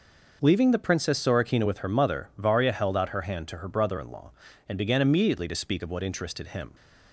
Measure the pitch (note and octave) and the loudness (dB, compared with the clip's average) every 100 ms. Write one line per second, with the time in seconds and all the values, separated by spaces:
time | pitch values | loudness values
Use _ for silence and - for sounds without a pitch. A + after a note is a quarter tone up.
0 | _ _ _ _ C#3+ G3 B3+ A3+ - E3+ | _ _ _ _ 4 6 4 4 2 0
1 | - C#3+ C3+ A#2+ A#2 B2 G#2 G2+ F#2+ A#2 | 2 0 4 2 4 2 2 0 -2 2
2 | C3+ D2 - - G#2+ A2+ B2+ G#2+ G2+ F#2+ | 2 0 -8 -2 2 4 2 0 -2 0
3 | F#2 G2+ F2+ F2+ E2 F2 F#2 G2+ G#2+ F2 | -2 -6 -6 -8 -8 -10 -6 -2 -2 -2
4 | A#1+ A1 - _ - - - G2 G#2 B2+ | -8 -14 -18 _ -20 -20 -10 -4 0 2
5 | C#3 D#3+ G#3+ A#2 E2+ F2 - F#2 E2+ F2+ | 4 4 2 0 -4 -6 -4 -6 -4 -4
6 | F#2+ F#2 E2+ - D#2+ F#2+ C2 - _ _ | -6 -6 -10 -10 -10 -10 -10 -16 _ _
7 | _ | _